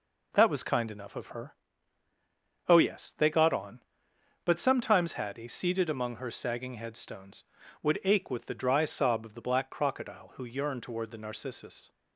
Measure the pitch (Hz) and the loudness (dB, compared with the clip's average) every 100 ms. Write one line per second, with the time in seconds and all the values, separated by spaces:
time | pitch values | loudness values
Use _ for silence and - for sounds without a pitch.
0 | _ _ _ - 214 147 - 131 113 104 | _ _ _ 4 6 4 0 0 0 -6
1 | 101 123 107 117 139 _ _ _ _ _ | -8 -10 -8 -10 -10 _ _ _ _ _
2 | _ _ _ _ _ _ - 170 117 - | _ _ _ _ _ _ 6 6 6 0
3 | - - 156 156 160 120 101 120 _ _ | -12 0 2 4 4 2 -6 -14 _ _
4 | _ _ _ _ - 170 262 262 - 196 | _ _ _ _ 0 2 4 2 4 4
5 | 170 - 104 101 117 - 175 180 160 135 | 4 -4 -6 -6 -8 -2 0 0 0 0
6 | 123 113 123 - 123 120 127 117 117 110 | -4 -4 -6 -4 -2 -4 -6 -8 -8 -8
7 | - 104 98 - - _ - - 147 156 | -10 -12 -12 -18 -20 _ -20 -2 0 2
8 | 190 202 - 123 - 120 127 139 156 - | 2 2 2 -6 -4 -2 2 2 2 2
9 | 135 113 110 110 123 127 - - 143 - | 2 2 -4 -8 0 0 0 -2 -2 -2
10 | 110 98 104 - 123 123 147 131 110 113 | -12 -12 -16 -10 -8 -4 -4 -4 -6 -6
11 | 113 110 107 110 135 120 95 - - _ | -6 -8 -8 -6 -6 -8 -10 -14 -14 _
12 | _ | _